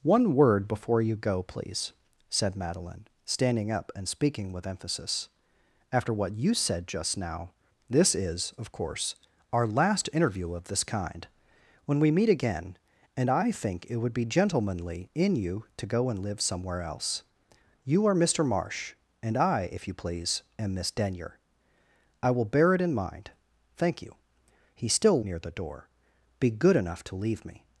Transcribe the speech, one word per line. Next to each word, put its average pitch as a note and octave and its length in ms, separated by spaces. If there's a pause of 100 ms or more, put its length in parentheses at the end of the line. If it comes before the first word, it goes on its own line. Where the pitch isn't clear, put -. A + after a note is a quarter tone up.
"One G3 300
word A2 340
before A2+ 320
you A2+ 160
go, G2+ 280
please," - 500 (340)
said G2 280
Madeline, F2 520 (160)
standing A#2 480
up E2+ 240
and F#2+ 140
speaking A2 420
with F2+ 140
emphasis. - 640 (640)
"After B2 200
what G#2 260
you F3 180
said F2 320
just - 300
now, E2+ 340 (360)
this C#3+ 280
is, F2 420
of - 140
course, - 420 (400)
our A#2+ 140
last E3 440
interview F#2+ 440
of F2 100
this - 180
kind. - 440 (580)
When C#3+ 140
we D#3 100
meet F3+ 200
again F#2 500 (360)
and B2+ 140
I D#3+ 220
think F#2+ 340
it A#2+ 120
would A#2 160
be A#2+ 120
gentlemanly G2+ 880
in F#3 220
you G2 300 (120)
to - 80
go A#2+ 240
and G#2+ 80
live G2+ 240
somewhere F2+ 400
else - 400 (600)
you F#3 240
are G3+ 80
Mister E3 280
Marsh, - 520 (260)
and A2+ 160
I, C#3+ 340
if - 160
you F#2+ 60
please, E2+ 480 (160)
am G2 160
Miss F2+ 160
Denyer." F#2 480 (840)
"I B2+ 80
will B2 140
bear D#3 280
it F#3 80
in F3 140
mind." - 340 (480)
"Thank E3+ 240
you." - 140 (580)
He - 140
still E3 360
near F2+ 140
the E2+ 120
door. D2 380 (520)
"Be B2+ 100
good D#3+ 260
enough F2 280
to - 120
leave G#2+ 300
me." - 180 (160)